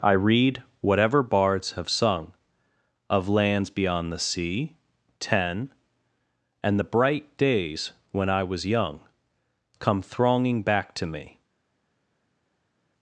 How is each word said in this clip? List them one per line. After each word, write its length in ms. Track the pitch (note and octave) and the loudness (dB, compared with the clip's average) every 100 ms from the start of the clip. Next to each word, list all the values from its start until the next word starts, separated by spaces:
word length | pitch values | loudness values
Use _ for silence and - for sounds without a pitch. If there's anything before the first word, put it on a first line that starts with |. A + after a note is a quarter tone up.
I 100 | G2+ | 4
read 500 | G2 G2+ A#2 C3 C3 - _ | 4 4 4 2 0 -16 _
whatever 420 | G2 G2 A2 C#3+ | 2 4 4 2
bards 520 | B2 G2 F#2+ F#2+ - | 2 2 2 0 -4
have 180 | - E2+ | -10 -6
sung 440 | - A2+ F2+ D#2+ _ _ _ _ _ _ _ _ | 0 0 0 -6 _ _ _ _ _ _ _ _
Of 200 | G2 F#2 | -2 2
lands 420 | G#2 G2+ G2+ G2 | 2 2 0 -2
beyond 420 | - F#2+ F2 E2+ | -2 -2 -2 -4
the 60 | D#2+ | -6
sea, 560 | - F#2 E2+ G2 D3+ _ _ _ _ _ | -6 -4 -4 -4 -8 _ _ _ _ _
ten 540 | - G#2 F2 F2+ C3+ _ _ _ _ _ _ _ _ _ | -2 0 0 -4 -8 _ _ _ _ _ _ _ _ _
And 160 | G#2 G2+ | -2 0
the 60 | |
bright 540 | - A2+ C3 D3 - - | 0 2 2 0 -8 -2
days 560 | C#3 A#2 E2 D#2 - _ _ | 0 0 -2 -8 -12 _ _
when 180 | G2 F#2+ | -2 0
I 140 | F#2+ | 0
was 240 | F#2 F2+ F#2+ | -2 -4 -2
young 340 | A2+ F2+ D2 _ _ _ _ _ _ _ _ | -2 -2 -8 _ _ _ _ _ _ _ _
Come 220 | - G2+ | 0 0
thronging 600 | F#2+ - B2 B2 B2+ A#2 | -4 0 2 2 0 0
back 320 | G#2 G2+ F#2 | 0 0 -2
to 120 | - E2+ | -8 -8
me. 320 | D#2 C#2+ _ _ _ _ _ _ _ _ _ _ _ _ _ _ _ _ _ | -8 -14 _ _ _ _ _ _ _ _ _ _ _ _ _ _ _ _ _